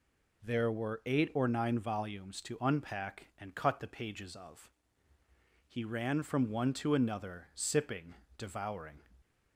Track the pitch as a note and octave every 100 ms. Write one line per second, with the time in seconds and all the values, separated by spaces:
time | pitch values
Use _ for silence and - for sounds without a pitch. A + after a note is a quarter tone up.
0 | _ _ _ _ G2+ A#2 A#2 A2 A2 A2+
1 | B2 C#3 D#3+ D3 B2 A#2 A#2 A#2+ G#2+ G#2+
2 | G#2+ G2+ F#2+ G2 - A2+ B2+ D3 - G#2
3 | G2 - - _ G2 - C#3+ - A2 -
4 | A2+ G#2 F#2+ F#2 F2 D2 - _ _ _
5 | _ _ _ _ _ _ _ A#2+ A2 A#2
6 | A#2+ D3 D3+ D3 A#2 A2 B2 C3+ D3+ D3
7 | A#2 G#2 G2 F2 - - - D3+ D3 G2
8 | E2 - - - G#2 G#2 G2+ G2+ D#2 D2
9 | - - _ _ _